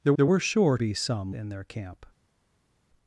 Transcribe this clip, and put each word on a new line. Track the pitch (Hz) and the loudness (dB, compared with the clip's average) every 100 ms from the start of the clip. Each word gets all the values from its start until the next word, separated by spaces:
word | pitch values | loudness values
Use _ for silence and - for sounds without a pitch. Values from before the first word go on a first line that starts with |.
There | 143 139 | 2 4
there | |
were | 139 185 | 4 4
sure | - 220 175 123 | 2 2 2 2
be | 113 | 0
some | 101 - 110 95 | -2 -4 -4 -6
in | 113 104 | -8 -10
their | 98 | -12
camp. | 98 113 95 90 - _ _ _ _ _ _ _ _ _ | -12 -12 -12 -14 -20 _ _ _ _ _ _ _ _ _